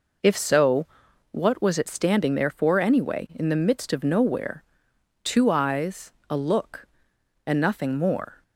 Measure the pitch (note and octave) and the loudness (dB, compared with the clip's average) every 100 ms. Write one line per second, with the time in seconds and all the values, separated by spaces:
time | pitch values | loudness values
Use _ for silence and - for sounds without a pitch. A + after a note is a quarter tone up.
0 | _ _ G3+ - - D3 C#3 C3 D#3+ _ | _ _ 2 2 2 4 4 2 -2 _
1 | _ _ _ - F#3 B3+ G3+ D#3+ - - | _ _ _ -2 0 2 0 0 -4 -2
2 | E3+ G#3 C#3 C#3 C#3 - D3+ F#3+ F#3 C#4 | 0 2 0 -2 -4 0 0 2 2 2
3 | D3 - - - D#3 D#3 F3 B3+ - C#3+ | 0 -6 -8 -4 -2 0 0 -2 -4 -4
4 | C#3+ F3+ B3 B2 - - _ _ _ _ | 0 0 0 -2 -6 -12 _ _ _ _
5 | _ _ - A#3+ B3 D#3+ C#3 C#3 E3+ - | _ _ -2 2 2 2 0 -2 -4 -8
6 | - _ _ D3 C#3+ G#3 - - - _ | -18 _ _ -4 0 -2 -2 -18 -20 _
7 | _ _ _ _ - D3+ D#3 - C3+ C3+ | _ _ _ _ -2 0 0 -2 -4 -2
8 | F3+ C#3 - - _ | -2 -2 -6 -16 _